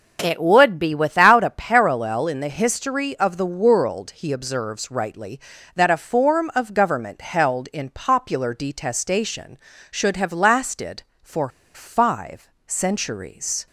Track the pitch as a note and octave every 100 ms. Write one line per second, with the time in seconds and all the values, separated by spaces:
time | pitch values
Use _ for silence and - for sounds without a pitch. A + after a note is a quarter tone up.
0 | _ - F3 D#3+ E3 A3 C#4 E3 D#3+ D3
1 | D3+ - F#3 A#3 F3+ - - A#3+ G3+ B2
2 | A2+ A2+ E3 C3+ C#3+ C#3 A#3 - C4+ C4+
3 | C#4 B3+ G3 F3 F3+ F3+ A3+ A3 A#2+ -
4 | G2 - D#3+ C3+ C3 C3 A2 G#2+ - B2+
5 | A2 G2 G2+ C3+ - - - - F3 E3
6 | - A#3+ C#4 D#4+ D#4+ B3+ A3+ G3+ F#3+ C3+
7 | G#2+ - - F3 D3 B2+ C3 D#3 C3+ -
8 | - B3+ - C3+ B2 A#2+ C#3 C#3+ C#3 A#2+
9 | - F#3+ A3 - G2 A#2+ - - - -
10 | G3+ F#3+ F#3+ E3+ G3+ B3 B3+ - F2+ G2
11 | _ _ _ E3 C3 _ _ - - -
12 | A#3+ A#2+ F2+ - _ _ _ - F#3 G3+
13 | - G#2 E2 - - - -